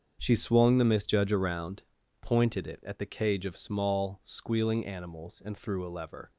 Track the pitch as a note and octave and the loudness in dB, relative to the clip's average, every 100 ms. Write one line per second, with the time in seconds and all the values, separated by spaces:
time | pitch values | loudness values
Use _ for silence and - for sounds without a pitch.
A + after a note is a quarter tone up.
0 | _ _ - A#2 - A#2 A#2+ B2+ A#2+ G#2+ | _ _ 0 2 4 6 6 6 4 2
1 | - G#2 G2+ G#2 F#2 E2+ E2+ G2+ _ _ | 2 0 2 0 0 -2 -6 -10 _ _
2 | _ _ - A#2 A#2 G2+ D#2 D#2 - - | _ _ 0 2 4 0 -6 -10 -10 -8
3 | G#2 - G#2+ G2 F#2 - - G#2 G2+ G2 | -8 -2 0 0 -4 -8 -6 -2 0 0
4 | G2 F#2+ - - - A2+ A2+ A2+ G2+ F#2 | -2 -6 -12 -10 -2 0 2 0 -4 -8
5 | F2 D#2+ E2+ - G#2 G2+ - F#2+ F2+ E2+ | -10 -12 -14 -12 -10 -8 -4 -4 -4 -8
6 | D#2+ C2+ - | -10 -12 -16